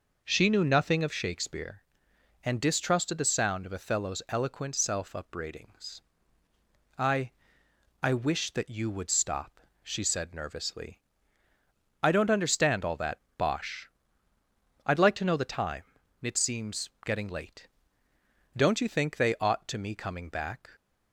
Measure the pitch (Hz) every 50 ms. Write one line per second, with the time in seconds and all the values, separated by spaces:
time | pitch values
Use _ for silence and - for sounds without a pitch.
0 | _ _ _ _ _ - - - 180 208 214 208 175 139 135 143 - - 165 160
1 | 160 151 - - - 92 87 - - - - 76 - - - 98 _ _ _ _
2 | _ _ _ _ _ _ _ _ - 127 123 117 139 156 160 - - - 175 175
3 | - - 165 160 143 - - - 117 104 95 92 92 92 95 92 - - 113 104
4 | 101 92 95 - - - - 120 127 135 - - 139 139 135 - - - 104 98
5 | 92 - - 98 90 _ - 87 80 78 73 - 101 98 - _ - - - -
6 | _ _ _ _ _ _ _ _ _ _ _ _ _ _ _ _ _ _ _ -
7 | 131 135 139 135 131 123 _ _ _ _ _ _ _ _ _ _ _ _ _ _
8 | - 127 131 120 117 143 165 - - - _ 127 - - 117 110 113 113 101 98
9 | 90 - - - - - 76 69 - - _ - _ _ _ _ _ - - -
10 | 101 - - 92 82 85 87 82 76 73 - 78 - - - - 78 - - _
11 | _ _ _ _ _ _ _ _ _ _ _ _ _ _ _ _ _ _ _ _
12 | - 151 170 202 214 208 220 208 180 151 - - 160 151 123 98 90 85 82 78
13 | 80 76 - _ _ _ _ - 87 78 69 73 - - - - - - _ _
14 | _ _ _ _ _ _ _ _ _ _ _ _ _ _ _ _ _ - 147 156
15 | 180 202 202 - 190 185 170 147 131 - - - - 82 71 67 - _ _ _
16 | _ _ _ _ - 120 - - - 123 120 113 110 107 104 - - - _ _
17 | - - 107 107 104 98 87 80 78 - _ - - _ _ _ _ _ _ _
18 | _ _ _ _ _ _ _ _ _ _ _ 113 135 170 220 - 247 226 - 156
19 | 147 151 - - 127 117 113 - 107 104 110 - _ - - 110 98 104 107 -
20 | - 104 90 87 87 82 - 82 76 80 110 - - - - _ _ _ _ _
21 | _ _